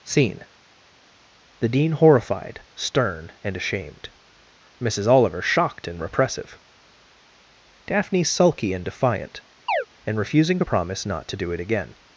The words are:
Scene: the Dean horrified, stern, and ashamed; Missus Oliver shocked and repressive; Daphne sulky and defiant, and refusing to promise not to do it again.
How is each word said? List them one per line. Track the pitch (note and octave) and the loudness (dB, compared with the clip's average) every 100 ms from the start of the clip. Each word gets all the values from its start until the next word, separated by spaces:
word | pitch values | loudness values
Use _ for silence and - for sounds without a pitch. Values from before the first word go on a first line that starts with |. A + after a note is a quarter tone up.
Scene: | - - A#2+ - - _ _ _ _ _ _ _ _ _ _ _ | 0 0 0 -2 -16 _ _ _ _ _ _ _ _ _ _ _
the | A#2 | -2
Dean | B2+ D#3+ | 0 0
horrified, | D#3 D#3+ C3+ - F#2+ - - - | 6 8 8 4 -6 -6 -16 -20
stern, | - - C#3+ A2+ E2 E2 - | -10 -2 0 0 -4 -14 -8
and | G#2 | -8
ashamed; | F#2 - G2+ D2 - - _ _ _ _ _ _ _ | -6 -4 -6 -8 -16 -20 _ _ _ _ _ _ _
Missus | A#2+ G#2+ | -4 0
Oliver | G#2 C3 G#2+ E2+ | 4 6 6 0
shocked | - - E3+ - - | 0 0 0 -4 -12
and | E2+ | -8
repressive; | E2 - - - - - _ _ _ _ _ _ _ _ _ _ _ _ | -4 0 0 -2 -12 -20 _ _ _ _ _ _ _ _ _ _ _ _
Daphne | - G3+ - F#3 | -4 -4 0 0
sulky | E3+ - F3+ - G2+ | 0 4 2 2 -4
and | F#2 | -4
defiant, | F2+ - B2+ G#2 - - _ _ - F#5 B4 _ - | -6 0 0 0 -6 -16 _ _ -6 -4 -6 _ -6
and | A2 | -4
refusing | G2+ D3 D#3+ F#3 | 2 2 2 0
to | |
promise | - G2+ F2 G2 G#2 | 0 0 0 -6 -4
not | E2 - | -6 -6
to | F#2+ | -6
do | F2 | -4
it | E2+ | -4
again. | F2+ A2 C2 - _ | -2 -4 -4 -14 _